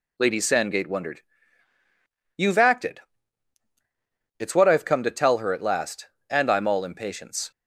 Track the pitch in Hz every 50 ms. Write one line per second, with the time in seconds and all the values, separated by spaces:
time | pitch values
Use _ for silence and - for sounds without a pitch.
0 | _ _ _ _ 123 123 110 110 - - 135 120 110 104 92 95 95 - 95 95
1 | 87 80 76 - _ _ _ _ _ _ _ _ _ _ _ _ _ _ _ _
2 | _ _ _ _ _ _ _ - - 202 180 202 233 247 247 240 - - - -
3 | _ _ _ _ _ _ _ _ _ _ _ _ _ _ _ _ _ _ _ _
4 | _ _ _ _ _ _ _ _ 113 - - 180 190 190 165 151 - - 156 131
5 | 117 120 - - 147 131 127 110 113 101 92 85 98 107 98 85 78 - - -
6 | - _ _ _ _ _ 135 143 139 120 104 98 101 104 101 95 92 90 82 85
7 | 110 101 92 - - - - - - - _ _ _